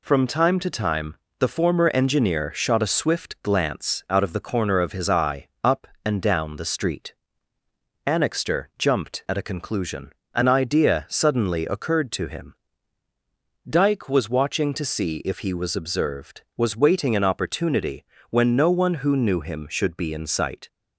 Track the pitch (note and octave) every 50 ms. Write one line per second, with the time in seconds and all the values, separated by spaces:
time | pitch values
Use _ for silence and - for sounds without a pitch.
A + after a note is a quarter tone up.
0 | _ - D3 C3+ C3 B2 - D#3 E3 F3 F#3 F3+ - F3+ - - G#2+ E2+ D#2 D#2
1 | D#2 D#2 - _ _ _ _ _ B2+ B2 - - E3+ F3 F3 E3+ E3+ E3+ - B2+
2 | C3 C3 C3+ D3+ A#2+ F#2+ E2 D#2 D2+ D2 - - - - A#2 A2 G#2+ - - -
3 | - D#3 E3 E3 - - - _ - G#2 G2+ F#2+ E2 D2+ C#2 - - - - -
4 | _ - F#2 G2 G2 F2 D#2+ G#2 - - - A#2+ A2 G#2 G2 F2+ F2 E2+ - F#2+
5 | F2 F#2 F#2+ E2+ D#2 D2 C#2+ C#2 - _ _ _ - A#2+ C3+ _ - _ - _
6 | _ G#2+ G#2 F#2+ F2 G#2+ F#2 E2 D#2+ D#2 D2+ D2+ E2+ - - - A2 F2+ D2 -
7 | _ - _ _ _ _ _ _ _ _ _ _ _ _ _ _ _ _ _ _
8 | _ C#3 D#3 E3+ D#3 A#2 - - - - E2 C#2+ C2+ _ _ - - C#3 C3 G#2
9 | D#2+ - - - _ - F#2+ G2 - - G2 F2 - - A2 G2+ F2+ - - C#2+
10 | C2+ C2+ _ _ _ _ _ - A#2+ B2+ B2+ C3+ C3 A#2 C#3+ D#3 D#3+ A#2+ F2 D#2
11 | D2+ _ - - - D3+ C3+ B2+ G#2+ F#2 E2+ E2 E2 - G2+ - - - E3 D#3+
12 | D3 A#2 - - F2+ D2+ D#2+ D2 D2 D2+ - _ _ _ _ _ _ _ _ _
13 | _ _ _ _ _ _ _ _ _ _ _ _ _ B2+ B2+ E3+ F#3+ G#3 G#3+ G3+
14 | - - C3+ C#3 A2 G#2+ A#2+ B2+ C3+ C#3 - - D3+ C#3+ C#3 - D3+ - - -
15 | G2+ E2 D#2+ D2+ - F#2 F#2 - - G2 F#2 F2 F2+ E2+ - G2 D#2+ E2 - F#2
16 | D#2+ D2 C#2 C#2 C#2+ - - - _ _ _ - A#2+ A2 G2 A2 C#3 D#3 F#3+ -
17 | - C3 A2 G2+ G2 F#2+ F#2 - F#2 - - - E3 E3+ C#3+ G#2+ D#2 D2+ C2+ C2+
18 | _ _ _ - _ _ - A#2 A#2+ A#2+ A#2+ B2+ D3+ F3 F3+ F3 F3+ F3+ F3 C#3
19 | C3+ C#3+ C#3+ C3+ B2 G#2+ F#2 E2+ D2 E2+ D#2+ D2+ D2+ D2 - - G2+ F2+ E2+ -
20 | F2+ D#2 D#2 D#2 D#2+ D#2 - - E2 C2+ - _ - _ _ _ _ _ _